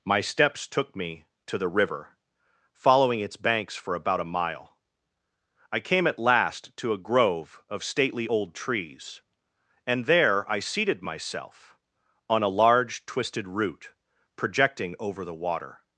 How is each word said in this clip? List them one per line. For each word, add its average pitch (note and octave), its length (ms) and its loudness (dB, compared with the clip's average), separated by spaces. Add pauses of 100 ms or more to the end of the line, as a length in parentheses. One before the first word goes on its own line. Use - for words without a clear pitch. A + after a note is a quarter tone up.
My G2+ 160 2
steps - 460 0
took - 300 -4
me E2+ 300 -8 (200)
to G#2 140 -6
the F#2 80 0
river. E2+ 500 -2 (560)
Following C3 460 4
its G2+ 180 -4
banks A2+ 380 -2
for - 180 -6
about F2+ 260 0
a F2 60 -2
mile, E2+ 520 -4 (960)
I A2 80 -2
came F3+ 280 0
at D3+ 100 0
last A2+ 600 0
to A#2+ 140 -2
a G#2 60 0
grove F#2+ 720 2
of G2+ 140 -6
stately A#2+ 440 -2
old G#2+ 300 -2
trees, F2+ 680 -8 (640)
and B2 200 -2
there A#2+ 440 2
I G#2 120 -2
seated E3 420 -4
myself - 720 -12 (540)
on A2 140 4
a G#2 40 2
large A#2 580 4
twisted A2 440 -4
root F#2+ 400 -4 (480)
projecting G#2 640 0
over F#2+ 240 -6
the E2+ 100 -8
water. D#2+ 460 -6 (160)